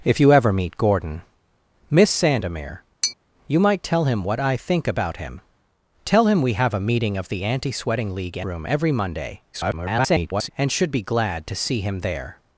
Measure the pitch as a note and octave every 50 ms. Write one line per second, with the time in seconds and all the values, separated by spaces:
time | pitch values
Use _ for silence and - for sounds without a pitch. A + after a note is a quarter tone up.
0 | - C#3+ - - C#3+ C#3 C#3+ C#3 A2+ A2+ F#2+ F#2+ F2+ E2+ - - A#2 G#2+ G2+ F#2
1 | E2 D#2+ D2+ E2 - _ _ _ _ _ _ _ _ _ _ _ _ _ C#3+ D#3+
2 | G#3+ - - - F3+ D#3 C#3 A2+ F2+ F2 E2+ D#2 C#2+ C#2 - - _ _ _ _
3 | - - - _ _ _ _ _ _ - C3+ E3+ G3 G3+ G3+ F#3 - - E3+ E3
4 | D#3+ C3+ A#2+ G#2 E2+ F#2+ A2 C3+ C#3 C3+ C3 A#2+ - - F3+ E3 - - F#2+ -
5 | G2 E2+ D#2+ E2 D#2+ B1+ B1 - _ _ _ _ _ _ _ _ _ _ _ _
6 | _ - - A3 A#3 G#3 G#3+ F3+ C3 B2+ A2 - B2+ A#2+ G#2+ G2 G2 A2 A#2+ A#2
7 | A2+ G#2 G2+ F#2+ F2+ - A2 F#2 F#2+ G#2+ B2 C3+ - C#3+ - - - B2 A2+ A#2
8 | A2 G2+ F#2 G2 F#2 F2+ F2 F2+ F#2 F#2+ F2 E2 D#2 - C3+ D3 E3 D#3+ C#3+ A#2
9 | G2 F2+ D2+ D#2+ C#2+ - - - _ _ - - - F#2 E2 E2 E2+ F2+ G#2+ A#2
10 | - - F3+ D#3 E2+ - F#2+ G2+ - - _ - C#3 C#3 - - F#3+ D#3 C3+ B2+
11 | F#2+ - A#2 A#2 A2+ G2+ F2 D#2+ D#2 - F#2+ - - - C3+ A2 F#2+ G#2 G2 F#2
12 | F#2 G2 E2+ C#2+ B1+ C2 - _ _ _ _